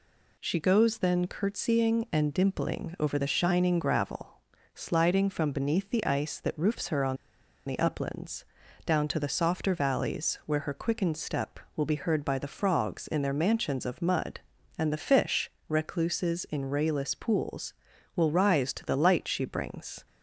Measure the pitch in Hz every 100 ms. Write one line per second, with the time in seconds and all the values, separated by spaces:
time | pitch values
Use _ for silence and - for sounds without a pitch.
0 | _ _ _ _ - 165 180 196 226 -
1 | 180 180 180 - 196 - - 226 226 226
2 | 220 151 151 143 190 - 139 - 160 -
3 | 147 143 139 - 175 180 180 175 143 127
4 | 98 - - - _ _ _ - - 165
5 | 170 190 196 - 151 139 139 165 - 233
6 | - 143 151 - - - 180 - - 147
7 | 135 131 _ _ _ _ 139 131 165 -
8 | - - - - - _ - - - 156
9 | 147 156 143 - 170 180 - 175 139 131
10 | 131 - - - - 147 143 139 - 220
11 | 180 156 - 143 110 - - - 147 147
12 | - 156 143 135 143 - 196 151 107 -
13 | - 151 139 143 180 226 - 135 127 123
14 | 170 180 - - _ _ _ - 156 151
15 | - 269 - - - _ _ 156 156 175
16 | 165 - 170 170 - 147 135 143 156 147
17 | 139 - - 202 - - - _ _ -
18 | _ - 160 160 202 160 127 - - 135
19 | 170 190 - - - - 67 - - -
20 | - _